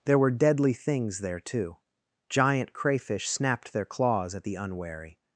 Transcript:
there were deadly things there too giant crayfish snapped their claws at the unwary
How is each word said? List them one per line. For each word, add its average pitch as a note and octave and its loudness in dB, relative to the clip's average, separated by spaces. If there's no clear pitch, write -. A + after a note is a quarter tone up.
there C#3 4
were C3+ 4
deadly C#3 4
things A#2 -4
there F2+ -6
too F2+ -6
giant C3+ 2
crayfish B2+ -2
snapped - -2
their G#2 -2
claws G#2 0
at F#2 -10
the G2+ -6
unwary E2+ -10